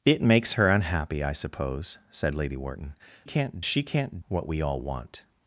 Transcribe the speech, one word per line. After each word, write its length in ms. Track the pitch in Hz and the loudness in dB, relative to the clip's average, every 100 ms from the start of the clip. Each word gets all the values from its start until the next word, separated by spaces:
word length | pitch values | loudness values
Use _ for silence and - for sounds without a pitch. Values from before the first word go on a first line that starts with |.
"It 160 | - 151 | 4 4
makes 320 | 117 113 117 | 6 6 4
her 140 | - 98 | 4 4
unhappy, 560 | 98 85 87 76 76 | 4 2 -2 -2 -2
I 80 | 71 | -2
suppose," 680 | 73 73 - 69 67 85 - _ | -2 -6 -4 -4 -4 -6 -10 _
said 240 | - 78 | -2 -2
Lady 240 | 73 71 67 | 0 -4 -4
Wharton, 380 | 67 64 71 - - - | -8 -8 -12 -14 -20 -20
"can't 380 | - 151 139 90 | -6 -4 -2 -4
she 180 | - 143 | -2 -2
can't 380 | 143 151 135 90 - | 0 -2 -2 -8 -4
what 200 | 90 - | -4 -2
we 140 | 78 | -2
all 180 | 73 67 | 0 -2
want." 440 | 65 65 60 - _ _ | -4 -6 -8 -18 _ _